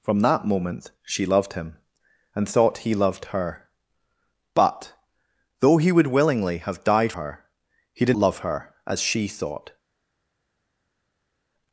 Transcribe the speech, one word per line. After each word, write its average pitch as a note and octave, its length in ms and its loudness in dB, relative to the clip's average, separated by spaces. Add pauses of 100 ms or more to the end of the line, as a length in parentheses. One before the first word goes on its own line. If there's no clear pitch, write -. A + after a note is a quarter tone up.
From G2+ 200 0
that B2+ 260 0
moment F2+ 440 -4 (120)
she - 240 -6
loved F#2+ 260 2
him, E2 240 -10 (560)
and G#2 160 -2
thought A2+ 300 2
he A2+ 160 -2
loved G2 300 -2
her. F2 440 -8 (840)
But, - 380 2 (680)
though D3 180 6
he E3 140 2
would E3 160 4
willingly B2 520 0
have F#2 240 -8
died A2 280 2
her, D2 340 -12 (480)
he - 100 -2
did A#2 140 2
love G2+ 240 2
her D2+ 340 -8 (120)
as G2 160 -6
she G#2+ 260 -4
thought. - 440 -10 (2000)